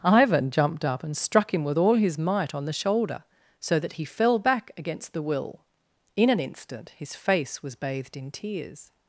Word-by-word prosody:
Ivan 180 - +6
jumped 150 +3 +1
up 130 -1 -2
and 150 -2 -6
struck 210 +8 +2
him 175 -5 +1
with 145 +1 -2
all 200 +8 +5
his 190 -8 +2
might 175 -2 -1
on 140 0 -5
the 155 - -3
shoulder, 205 +8 -1 0.4
so 170 - +1
that - - -7
he 160 -1 -6
fell 230 +9 +2
back 255 +1 +1
against 165 0 -8
the 165 - -4
will. 150 -3 -4 0.6
In 230 +5 +5
an 255 - +3
instant - - -10
his - - -10
face 185 - 0
was 135 -5 -10
bathed 135 +1 -7
in 135 0 -11
tears. 195 0 -9
160 Hz, 200 wpm, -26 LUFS, 145-210 Hz, 0.6 s, Ivan